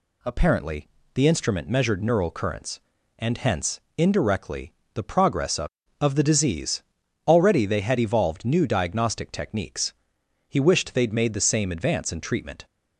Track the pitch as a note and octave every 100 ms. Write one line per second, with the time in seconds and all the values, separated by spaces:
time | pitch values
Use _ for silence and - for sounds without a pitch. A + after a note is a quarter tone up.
0 | _ _ B2 - F3 G#2 D2 D2+ - _
1 | _ - C#3+ D#3+ - F#2 C#2 B2+ A#2 F#2+
2 | G#2+ A2+ E2+ - F2+ - - - _ _
3 | _ _ A2+ A#2+ C3 D#2+ - - _ -
4 | F3+ G3+ A2+ F#2+ - C#2+ C#2 _ _ -
5 | - - F#3+ F#2 C#2+ - D2+ _ _ _
6 | D3 C#3 D3 D3 D3 D#2+ C2+ - _ _
7 | _ _ - E3+ G3 E3+ G2 G#2 G2+ B2
8 | A2+ A2+ F2 D#2+ A#2 E3+ C3+ G#2 F2+ G2+
9 | A#2 - D2 - D#2 G#2+ F2 - - _
10 | _ _ _ _ _ C#3 C#3+ F3+ - B2+
11 | A#2+ A2+ A#2 G#2 - A2+ G2 E2 D3+ B2
12 | - E2+ - A#2 D2 D2 - _ _